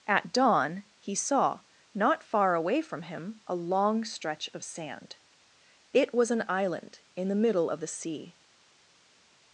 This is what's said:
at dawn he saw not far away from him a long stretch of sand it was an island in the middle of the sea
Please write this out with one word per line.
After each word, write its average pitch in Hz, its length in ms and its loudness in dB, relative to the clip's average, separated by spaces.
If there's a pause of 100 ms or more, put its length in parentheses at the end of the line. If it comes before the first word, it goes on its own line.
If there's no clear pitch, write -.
at 190 240 2
dawn 185 520 4 (140)
he - 180 -6
saw 190 460 2 (320)
not 226 300 0
far 190 320 2
away 180 260 0
from 151 220 -8
him 170 440 -10
a 185 80 -4
long 196 480 0
stretch - 500 -8
of 156 120 -12
sand - 540 -12 (760)
it 269 200 4
was 233 180 2
an 226 160 0
island 185 540 -4 (140)
in 185 140 -4
the 202 60 0
middle 202 360 2
of 156 120 -4
the 156 80 -6
sea 160 480 -10 (1160)